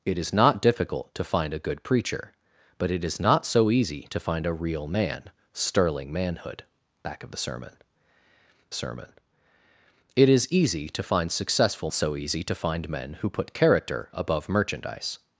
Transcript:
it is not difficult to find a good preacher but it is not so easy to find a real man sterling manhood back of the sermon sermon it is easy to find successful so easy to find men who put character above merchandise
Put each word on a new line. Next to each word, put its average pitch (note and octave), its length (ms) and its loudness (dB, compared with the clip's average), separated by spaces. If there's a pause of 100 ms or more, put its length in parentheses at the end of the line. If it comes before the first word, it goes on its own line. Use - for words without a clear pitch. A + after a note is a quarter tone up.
it F#2 120 0
is E2+ 160 -4
not A2 280 6
difficult - 540 0
to - 80 -4
find D#2 300 0
a D#2 60 -6
good D2 240 -6
preacher - 500 -2 (440)
but F2+ 120 0
it F2+ 140 -2
is E2 160 -4
not A2+ 260 4
so A2+ 240 4
easy F#2+ 400 0
to - 100 -4
find E2 260 -2
a E2+ 80 0
real D#2+ 340 -4
man D#2 420 -2 (240)
sterling D2 580 0
manhood F2 520 -4 (400)
back D2+ 200 -10
of - 80 -16
the - 60 -10
sermon - 360 -8 (1000)
sermon A#1+ 380 -8 (1080)
it C3 120 8
is C3 240 6
easy F2 360 2
to - 160 -6
find E2+ 260 2
successful - 640 0
so D2+ 220 0
easy D2 300 -4
to - 100 -2
find E2 340 -4
men C#2+ 260 -8
who - 140 -4
put - 240 -4
character F2 600 2
above - 360 -2
merchandise E2+ 680 -2 (220)